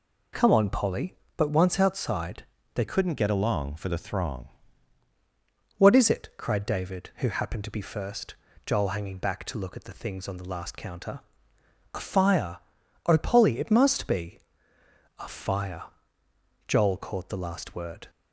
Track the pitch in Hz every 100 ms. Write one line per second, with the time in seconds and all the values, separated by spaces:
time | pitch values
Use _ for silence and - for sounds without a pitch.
0 | _ _ _ - 240 123 104 - 101 92
1 | 180 _ _ - 151 147 180 - 190 -
2 | - 95 85 - - _ _ - 110 -
3 | 185 139 101 101 107 92 71 76 92 85
4 | - 101 82 64 64 _ - _ _ _
5 | _ _ _ _ _ _ _ _ 196 247
6 | 233 - - - - 104 101 95 92 92
7 | - - 120 - 104 110 101 107 - 107
8 | 98 101 - - _ - - 110 98 104
9 | 101 92 101 92 - 113 92 - - -
10 | 113 95 95 92 92 90 87 - 98 87
11 | - 135 _ _ _ _ _ _ _ -
12 | - 196 190 185 90 87 _ _ _ _
13 | - 160 - 240 196 117 170 220 269 -
14 | - 98 85 - _ _ _ _ _ _
15 | _ - - - - 98 98 82 - _
16 | _ _ _ _ _ _ - 127 104 92
17 | - 95 - 95 87 82 - 87 85 82
18 | - _ _